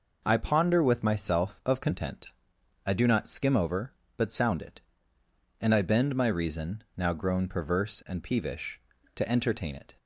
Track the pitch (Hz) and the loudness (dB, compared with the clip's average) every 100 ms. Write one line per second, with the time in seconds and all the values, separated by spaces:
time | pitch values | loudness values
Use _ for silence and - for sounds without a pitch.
0 | _ _ - 113 - 151 175 175 139 120 | _ _ 0 0 2 2 4 4 4 4
1 | 107 107 - 85 95 - - 131 143 - | 2 0 2 2 0 -4 -2 0 0 -2
2 | 71 64 - _ _ _ _ _ - 95 | -6 -8 -20 _ _ _ _ _ -4 2
3 | 120 113 - - 135 127 85 90 123 _ | 4 2 0 -2 2 2 0 -2 -6 _
4 | _ - 110 - 120 85 - - _ _ | _ -4 -2 2 0 0 -6 -18 _ _
5 | _ _ _ _ _ _ 110 107 90 107 | _ _ _ _ _ _ 2 2 4 2
6 | 143 131 120 87 82 78 80 107 _ - | 2 0 0 0 -2 -2 -6 -8 _ -4
7 | 90 82 92 92 92 90 76 90 104 - | -2 0 0 0 -2 -4 -2 -2 0 -6
8 | - 90 - 123 76 64 - - _ _ | -6 -8 -2 -2 -2 -6 -10 -14 _ _
9 | _ - - 120 117 104 82 69 - - | _ -6 -2 0 0 -4 -6 -8 -16 -20